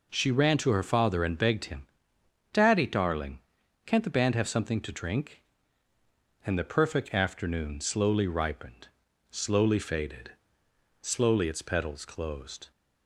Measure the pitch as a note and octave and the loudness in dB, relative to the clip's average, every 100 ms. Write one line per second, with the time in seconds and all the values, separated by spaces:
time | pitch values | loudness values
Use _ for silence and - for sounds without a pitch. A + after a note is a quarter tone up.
0 | _ - C#3 B2 D3+ D3+ C3 G2 F#2+ A#2 | _ -2 0 4 4 4 2 2 2 4
1 | A2+ F2+ E2+ E2 A2 G#2+ - D2 - _ | 4 2 0 2 0 0 -6 -12 -14 _
2 | _ _ _ _ _ - G#3+ G#3 B2+ G#2+ | _ _ _ _ _ 4 4 4 2 0
3 | F2+ D#2 C#2+ C2+ _ _ _ _ - A3+ | 0 0 -4 -10 _ _ _ _ 0 0
4 | A3 C3 B2+ A#2+ A2 A#2 G#2 A2 - - | 2 2 2 2 0 -2 -2 -4 -4 -8
5 | E2 A2 D3 - _ _ _ _ _ _ | -4 -4 -4 -16 _ _ _ _ _ _
6 | _ _ _ _ - F#2 E2+ - D#3 C#3+ | _ _ _ _ -2 -2 0 0 2 0
7 | - G2+ F#2+ - F2+ E2 D2+ D2 - G#2+ | -2 0 0 -2 -4 -4 -4 -6 -6 0
8 | G#2 G#2 G2 E2 D#2+ D2 C2+ - - _ | 2 2 0 0 -2 -4 -14 -18 -20 _
9 | _ _ _ - - G2+ A2 G#2+ - E2 | _ _ _ -10 0 2 2 0 -2 -4
10 | D2 - - - _ _ _ _ _ _ | -4 -10 -18 -20 _ _ _ _ _ _
11 | - - A#2 A2+ E2 D#2 - F2 D#2 C#2+ | -8 0 4 4 2 -4 -2 -2 -2 -10
12 | - - D#2+ D2 C2 - - _ _ _ | -14 -8 -6 -6 -12 -18 -18 _ _ _